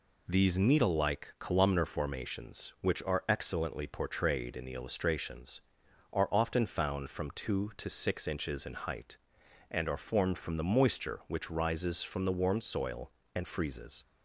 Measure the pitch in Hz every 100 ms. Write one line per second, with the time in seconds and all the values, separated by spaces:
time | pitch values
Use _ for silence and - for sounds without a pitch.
0 | _ _ - 95 95 90 104 147 110 80
1 | 73 76 - - - 92 98 90 80 -
2 | 73 67 - - 57 - - - 92 -
3 | 90 92 - 107 - 87 80 67 73 -
4 | 73 - 82 69 60 62 64 64 62 -
5 | 85 78 - 60 - - _ _ _ -
6 | _ 101 98 104 117 123 110 - 73 71
7 | 69 - 76 - - 98 104 - 95 -
8 | - - - 76 - 71 71 65 - 62
9 | - - _ _ - - _ 92 78 73
10 | - 110 95 90 - 80 85 120 135 -
11 | 65 57 - 82 - 82 82 80 87 82
12 | - 95 95 92 92 107 - - 65 60
13 | 64 _ _ 90 87 - 78 60 57 -
14 | - _